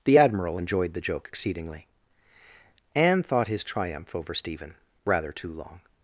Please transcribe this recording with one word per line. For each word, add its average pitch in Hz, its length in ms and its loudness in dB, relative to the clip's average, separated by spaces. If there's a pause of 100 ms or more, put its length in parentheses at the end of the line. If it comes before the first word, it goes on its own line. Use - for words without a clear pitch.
The 135 120 8
Admiral 95 440 4
enjoyed 90 360 0
the 87 80 -6
joke 82 280 -4
exceedingly. 82 580 -6 (1080)
Anne 175 280 4
thought 120 240 0
his 107 160 -2
triumph 85 520 -6
over 82 200 -6
Stephen 78 400 -8 (300)
rather 82 260 0
too 82 220 -10
long. 80 280 -14 (220)